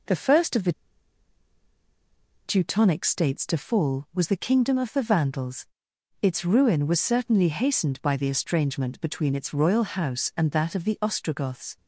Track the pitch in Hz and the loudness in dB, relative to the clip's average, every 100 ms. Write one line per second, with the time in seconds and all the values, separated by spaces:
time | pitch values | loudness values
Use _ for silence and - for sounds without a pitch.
0 | - 185 - 302 330 226 180 - _ _ | -2 -2 4 4 4 0 0 -4 _ _
1 | _ _ _ _ _ _ _ _ _ _ | _ _ _ _ _ _ _ _ _ _
2 | _ _ _ _ - 196 - 208 220 160 | _ _ _ _ -2 -2 0 2 2 2
3 | - - 151 139 - 160 - 220 147 135 | -4 0 -2 -2 -4 -6 0 0 0 -2
4 | - 180 170 190 - 262 247 262 247 285 | -4 -4 -2 -2 2 2 2 0 0 -4
5 | 226 185 139 135 127 123 - _ _ _ | 2 2 2 -2 -6 -8 -16 _ _ _
6 | _ _ 196 - 175 226 277 156 147 170 | _ _ 0 0 2 4 4 2 2 0
7 | - 240 - 214 175 160 269 - 147 131 | 0 -2 2 2 2 2 -2 0 -2 -2
8 | 147 139 135 135 - 165 143 - 127 120 | -2 0 0 -2 0 0 0 0 -4 -4
9 | 151 - 147 135 - 143 156 220 220 190 | -6 -2 -2 -2 -4 0 2 2 0 -2
10 | 151 123 - - 160 156 165 185 175 208 | -4 -4 -6 -2 0 0 -2 -2 -4 -2
11 | 214 - - 147 135 127 - - | -4 -4 -4 -4 -4 -6 -14 -16